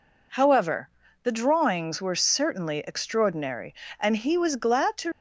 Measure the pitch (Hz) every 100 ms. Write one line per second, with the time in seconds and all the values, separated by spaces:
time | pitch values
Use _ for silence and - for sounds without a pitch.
0 | _ _ _ - 277 262 165 135 - _
1 | _ _ 247 226 240 320 285 175 160 156
2 | 190 175 - - 302 196 160 151 - -
3 | - 226 208 156 139 120 101 - - -
4 | 208 220 240 349 339 262 233 247 370 427
5 | 339 -